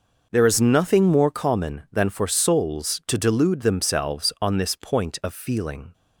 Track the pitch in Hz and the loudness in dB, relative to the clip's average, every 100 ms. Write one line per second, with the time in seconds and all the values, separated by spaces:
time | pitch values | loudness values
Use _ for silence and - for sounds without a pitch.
0 | _ _ _ 120 117 110 120 135 180 196 | _ _ _ 2 4 4 4 4 4 4
1 | 190 147 147 - 147 113 82 73 - 107 | 4 4 2 0 -2 0 -2 -8 -6 -2
2 | 98 - 98 - - 165 85 76 - - | -2 0 -2 0 2 0 0 -4 -6 -8
3 | - 117 117 113 170 165 117 92 - 78 | -4 0 0 2 0 2 0 0 -2 -2
4 | 71 73 - - 101 98 92 - - 131 | -4 -4 -4 -2 -2 0 -2 -6 -4 -4
5 | 85 - 90 - - 117 80 69 76 _ | -2 -6 -10 -8 -6 -6 -6 -10 -16 _
6 | _ _ | _ _